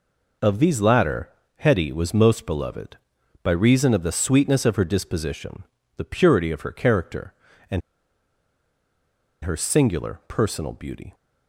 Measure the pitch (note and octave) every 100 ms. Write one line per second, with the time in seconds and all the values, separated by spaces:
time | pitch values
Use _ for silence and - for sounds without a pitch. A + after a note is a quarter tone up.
0 | _ _ _ _ A2 G2+ E3+ C3 G2+ A#2+
1 | D#2 A#1+ - _ _ _ D#3 A2 D2+ C#2+
2 | E2+ G#2+ A2+ A2 - D2+ B1+ A1+ - -
3 | _ _ _ _ F#2+ F2 A2+ C3 C3+ G#2
4 | E2 - - C3+ C#3+ C3+ B2 G#2 F2 G2
5 | - E2+ D#2 D2 - - - _ _ -
6 | - - F3+ A2 E2 D#2 - - B2+ G#2
7 | - - - _ _ _ _ F#2+ _ _
8 | _ _ _ _ _ _ _ _ _ _
9 | _ _ _ _ - D#2+ - D3+ B2+ E2
10 | A1 - _ - G#2+ - D2 A#1+ D2 A#1
11 | - _ _ _